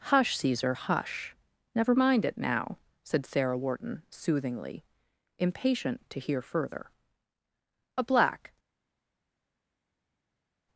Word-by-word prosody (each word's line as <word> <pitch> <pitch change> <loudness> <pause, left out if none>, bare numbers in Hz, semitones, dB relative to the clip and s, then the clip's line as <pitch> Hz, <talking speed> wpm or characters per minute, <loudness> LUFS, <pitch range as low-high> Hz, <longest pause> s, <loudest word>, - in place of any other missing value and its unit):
"Hush, 270 -3 +5
Caesar, 130 -3 +1
hush; 130 - -2 0.4
never 230 +2 +4
mind 260 -2 +5
it - - -1
now," - - -1 0.3
said 150 -4 -1
Sarah 130 -2 0
Wharton 155 - -4
soothingly, 140 -7 -3 0.5
impatient 245 +6 -1
to 135 - -7
hear 135 -1 -1
further. - - -4 1.1
"A 255 - +2
black 255 -1 +3
180 Hz, 95 wpm, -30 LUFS, -, 1.1 s, Hush